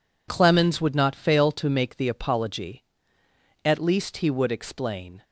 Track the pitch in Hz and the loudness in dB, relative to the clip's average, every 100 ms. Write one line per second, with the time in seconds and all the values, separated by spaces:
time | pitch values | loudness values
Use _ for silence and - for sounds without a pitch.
0 | _ _ - - 175 175 170 160 160 139 | _ _ -14 2 4 6 2 0 -2 0
1 | 139 - - 151 147 - 151 135 127 - | -2 0 2 4 2 0 -2 -2 -2 -4
2 | 127 113 - 120 113 107 87 123 _ _ | -4 -4 -2 -2 -2 -6 -12 -14 _ _
3 | _ _ _ _ _ _ 151 156 170 190 | _ _ _ _ _ _ -2 0 2 0
4 | - - 160 131 127 117 - - 123 98 | -2 -2 -2 0 -2 -2 -8 -8 -6 -6
5 | 90 92 _ | -12 -18 _